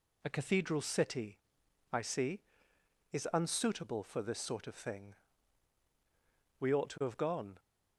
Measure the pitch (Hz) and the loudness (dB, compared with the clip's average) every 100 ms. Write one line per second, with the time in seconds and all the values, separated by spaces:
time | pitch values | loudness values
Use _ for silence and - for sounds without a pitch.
0 | _ _ - - - 190 175 156 - - | _ _ -2 -2 4 2 4 0 2 2
1 | 156 139 104 - _ _ _ _ _ 123 | 2 2 -4 -10 _ _ _ _ _ -2
2 | 110 - 127 196 _ _ _ _ _ _ | 0 0 0 -2 _ _ _ _ _ _
3 | _ 147 - 165 165 - 233 - 117 113 | _ -4 2 2 2 2 2 0 -2 -4
4 | - 127 107 110 - 113 - - 123 98 | -2 -2 -2 -4 -2 -4 -4 -6 -6 -6
5 | 101 - _ _ _ _ _ _ _ _ | -10 -18 _ _ _ _ _ _ _ _
6 | _ _ _ _ _ _ 131 143 - - | _ _ _ _ _ _ 2 2 2 -2
7 | 131 110 156 170 101 98 _ _ _ | -4 0 0 0 -4 -12 _ _ _